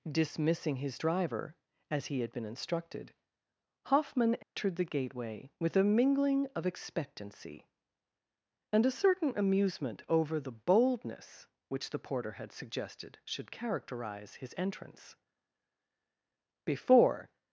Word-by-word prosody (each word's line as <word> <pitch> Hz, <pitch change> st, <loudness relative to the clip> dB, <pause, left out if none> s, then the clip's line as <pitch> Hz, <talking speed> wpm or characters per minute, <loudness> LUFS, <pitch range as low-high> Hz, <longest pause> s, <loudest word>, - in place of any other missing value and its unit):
Dismissing 155 Hz, -1 st, 0 dB
his 135 Hz, -1 st, -5 dB
driver, 165 Hz, +1 st, -1 dB, 0.3 s
as 145 Hz, -4 st, -2 dB
he 135 Hz, -2 st, -2 dB
had 115 Hz, -, -3 dB
been 120 Hz, -2 st, -6 dB
instructed, 165 Hz, +10 st, -6 dB, 0.7 s
Hoffman 270 Hz, -5 st, +3 dB
entered 195 Hz, -6 st, -4 dB
the 180 Hz, -, +1 dB
gateway 130 Hz, -4 st, -5 dB
with 165 Hz, +2 st, -1 dB
a 195 Hz, -, +7 dB
mingling 275 Hz, +6 st, +4 dB
of -, -, -3 dB
expectancy 145 Hz, -, -7 dB, 1.0 s
and 215 Hz, +2 st, +5 dB
a 260 Hz, -, +4 dB
certain 365 Hz, -, +3 dB
amusement 195 Hz, -, +1 dB
over 160 Hz, -1 st, +2 dB
the 135 Hz, -2 st, -8 dB
"boldness" 215 Hz, -, +1 dB, 0.2 s
which -, -, -5 dB
the -, -, -4 dB
porter -, -, -5 dB
had -, -, -11 dB
suggested -, -, -8 dB
should -, -, -6 dB
characterize 120 Hz, -, -6 dB
his 130 Hz, -, -12 dB
entrance. 190 Hz, +2 st, -6 dB, 1.5 s
Before 255 Hz, -2 st, +5 dB
165 Hz, 115 wpm, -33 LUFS, -, 1.5 s, a